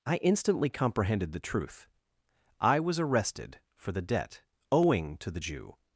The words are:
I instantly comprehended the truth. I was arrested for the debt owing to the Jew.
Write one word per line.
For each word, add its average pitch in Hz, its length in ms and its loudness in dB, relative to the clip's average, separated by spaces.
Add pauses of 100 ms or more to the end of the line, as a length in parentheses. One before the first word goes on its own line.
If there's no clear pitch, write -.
I 165 140 -2
instantly 180 520 2
comprehended 104 640 0
the 85 80 -8
truth. - 480 -6 (720)
I 131 200 4
was 165 200 -2
arrested 123 600 -2 (160)
for - 160 -8
the 92 100 -2
debt - 400 -4 (300)
owing 113 460 4
to - 140 -8
the 82 100 -6
Jew. 73 380 -10 (200)